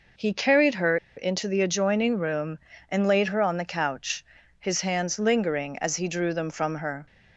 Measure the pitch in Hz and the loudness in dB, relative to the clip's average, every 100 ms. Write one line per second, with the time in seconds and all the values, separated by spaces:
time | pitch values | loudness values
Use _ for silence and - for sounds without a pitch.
0 | _ _ 214 196 - 277 294 208 170 165 | _ _ -4 0 4 6 6 4 2 2
1 | _ - 185 190 208 196 190 185 196 208 | _ -6 -4 -2 0 0 0 2 0 2
2 | 233 226 160 151 156 156 _ - _ 190 | 0 0 -2 -2 -4 -8 _ -20 _ 0
3 | 196 196 196 208 196 175 175 170 147 131 | 4 4 2 2 0 0 -4 -2 -2 -2
4 | - - _ - _ _ 196 180 185 180 | -6 -8 _ -20 _ _ -4 -2 -2 -2
5 | 180 196 214 233 175 151 143 139 165 151 | -2 0 2 2 2 -2 -4 -6 -6 -2
6 | 180 170 175 165 160 - 156 156 151 143 | -4 -2 -2 -2 -6 -2 -4 -2 -6 -8
7 | 147 _ _ | -14 _ _